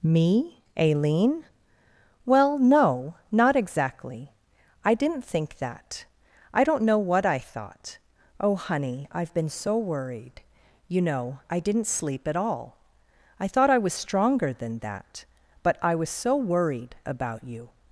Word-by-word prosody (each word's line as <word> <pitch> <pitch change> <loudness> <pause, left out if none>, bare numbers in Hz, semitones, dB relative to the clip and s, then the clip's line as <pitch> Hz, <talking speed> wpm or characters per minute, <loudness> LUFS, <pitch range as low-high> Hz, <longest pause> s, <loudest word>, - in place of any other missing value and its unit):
"Me, 170 - +3 0.2
Aileen?" 160 - +2 0.8
"Well, 275 +3 +5
no, 250 - +5 0.2
not 240 +5 +6
exactly. 135 - -3 0.5
I 215 +3 +4
didn't 285 +2 -2
think 160 -9 -5
that. - - -9 0.5
I - - +5
don't 300 -4 +2
know 220 -1 +4
what 190 -1 +1
I 185 - +2
thought. 125 - -13 0.4
Oh, 200 0 +2
honey, 140 -6 -5
I've 170 -1 -6
been 165 -3 -1
so 205 +9 -2
worried. 130 - -6 0.5
You 185 +1 0
know, 135 -5 -3
I 170 +1 -1
didn't 210 +5 -1
sleep 145 - -2
at 150 - -2
all. 205 +6 -4 0.6
I 195 - -2
thought 265 +6 +4
I 260 - +7
was 185 -7 0
stronger 200 - 0
than 115 -1 -8
that; 100 -3 -11 0.4
but - - +2
I 170 -1 +2
was 160 -1 -3
so 255 +3 0
worried 175 - -1
about 125 -4 -6
you. 120 -2 -14
175 Hz, 145 wpm, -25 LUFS, 135-230 Hz, 0.8 s, I